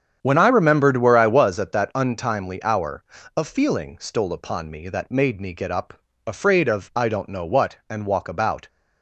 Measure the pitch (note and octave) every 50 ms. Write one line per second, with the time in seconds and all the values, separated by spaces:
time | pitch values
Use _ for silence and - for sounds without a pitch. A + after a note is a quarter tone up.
0 | _ _ _ _ - C3+ C#3 D#3+ F#3 A#3 C4 A3 E3 D3+ D3+ D3+ C#3 C#3 C3 B2
1 | A#2+ B2 A#2+ A#2 A2+ A2 G#2+ C#3+ C3 G2+ F2 G2 G2 - - G#2 G2+ - _ C3+
2 | C3 B2+ A#2 A2+ - A#2+ A2 G#2 F#2+ F#2 F#2 F#2 - G#2+ A2+ G2 E2 D2 C#2+ -
3 | _ _ - - - - _ D#3 D#3+ - - - C#4 D4 D#3+ G2+ D2 C#2 D2 -
4 | - - - A#2+ G#2 F2+ E2 D#2+ - - A2 F2 D#2+ D#2 D#2 D#2 E2 F#2+ F#2+ F#2+
5 | - _ A#2+ C3+ C#3 C3+ A2+ F#2 G2 F#2 F2 - F#2+ F2 F2 F#2 - _ - _
6 | _ _ _ _ _ A2 G2+ - - G3+ G3 F3+ D#3+ A#2+ G#2+ G2+ F#2 - _ B2
7 | B2 A2+ G#2+ G2 - - G2 F#2 F2 E2 G#2 C3+ A2+ F#2 - _ _ _ A2 G#2+
8 | G#2 G2+ G2 F#2 - - F2 F#2 A2 G#2 D#2 C2+ - - _ _ _ _ _ _